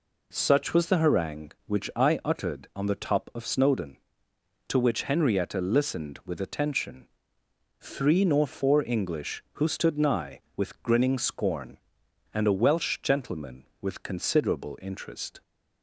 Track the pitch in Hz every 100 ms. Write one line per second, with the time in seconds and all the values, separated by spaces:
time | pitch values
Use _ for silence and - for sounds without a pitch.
0 | _ _ _ - - 139 - 175 170 175
1 | 160 107 80 76 78 - - 101 - -
2 | 139 160 139 160 92 71 - 98 101 101
3 | - 101 - 117 - - 139 117 73 67
4 | _ _ _ _ _ _ _ 127 120 -
5 | - 151 147 98 87 92 90 123 143 87
6 | 76 73 - 87 98 - 147 139 - 127
7 | 123 _ _ _ _ _ _ _ - -
8 | 139 175 196 147 147 - 135 147 127 117
9 | 90 80 71 - _ - 160 - 165 147
10 | 151 104 69 135 _ - 98 - - 117
11 | 127 131 - - 104 78 62 65 _ _
12 | _ _ _ 110 107 98 123 165 - -
13 | - 139 - 80 69 64 - _ 98 -
14 | - 90 - 156 117 76 73 69 95 92
15 | - - - - _ _ _ _